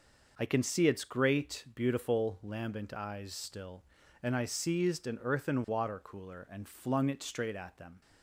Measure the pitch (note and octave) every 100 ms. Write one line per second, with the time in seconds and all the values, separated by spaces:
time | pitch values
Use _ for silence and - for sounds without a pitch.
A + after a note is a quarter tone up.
0 | _ - _ - A#2 C3 A#2+ - E3 B2
1 | - B2 C3 C#3+ C#3+ - - A2+ B2 A#2+
2 | - A#2 A2 G2 G#2 G#2+ A2+ G#2+ G2+ A#2
3 | G#2 G2+ G2 - - G2+ F#2 F#2 _ -
4 | - - B2 B2+ A#2 - E3+ E3+ F3+ D#3+
5 | B2 A2+ A2+ C#3 - C3+ A2 A2 A2+ G2
6 | - G2 F#2 F2+ - G2 G2+ - B2+ C3+
7 | C3+ C#3 - - A2+ G2 F2+ - F2+ F2+
8 | _ -